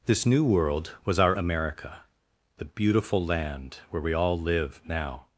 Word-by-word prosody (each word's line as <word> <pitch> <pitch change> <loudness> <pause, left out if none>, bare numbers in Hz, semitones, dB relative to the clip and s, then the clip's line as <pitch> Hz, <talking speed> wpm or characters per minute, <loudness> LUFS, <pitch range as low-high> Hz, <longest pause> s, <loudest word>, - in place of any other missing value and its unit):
This 115 -3 +3
new 130 +5 +5
world 80 - +1
was 95 -2 0
our 90 0 +6
America, 80 -4 -4 0.6
the - - -9
beautiful 105 -2 +1
land 75 -6 -4
where 85 - -4
we 80 +1 -1
all 90 +1 +1
live 85 0 -2
now. 70 -6 -6
85 Hz, 155 wpm, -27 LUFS, 80-95 Hz, 0.6 s, our